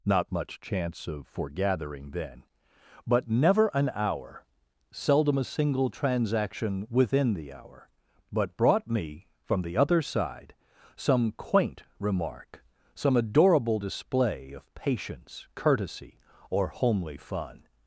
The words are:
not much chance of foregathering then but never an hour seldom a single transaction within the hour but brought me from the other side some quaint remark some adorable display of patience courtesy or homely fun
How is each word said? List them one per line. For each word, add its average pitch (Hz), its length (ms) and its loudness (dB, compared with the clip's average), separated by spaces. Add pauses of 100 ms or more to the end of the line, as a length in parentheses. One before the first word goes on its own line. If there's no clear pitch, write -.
not 95 260 2
much 85 280 -6
chance 85 480 -4
of 76 200 -6
foregathering 76 840 -4
then 69 320 -8 (600)
but 120 240 0
never 180 440 4
an 143 200 2
hour 87 520 -4 (460)
seldom 143 460 2
a 135 60 0
single 135 460 0
transaction 107 1000 -2
within 127 440 2
the 76 200 -6
hour 64 360 -18 (420)
but 101 260 -2
brought 156 300 4
me 87 400 -4 (160)
from 95 180 0
the 85 160 -2
other 156 240 4
side 69 540 -4 (400)
some 123 360 2
quaint 131 520 0 (160)
remark 90 640 -4 (300)
some 131 240 2
adorable 117 600 4
display 95 760 -4
of - 220 -16
patience - 840 -6
courtesy 101 600 -2 (320)
or 95 180 0
homely 90 500 0
fun 80 500 -10 (180)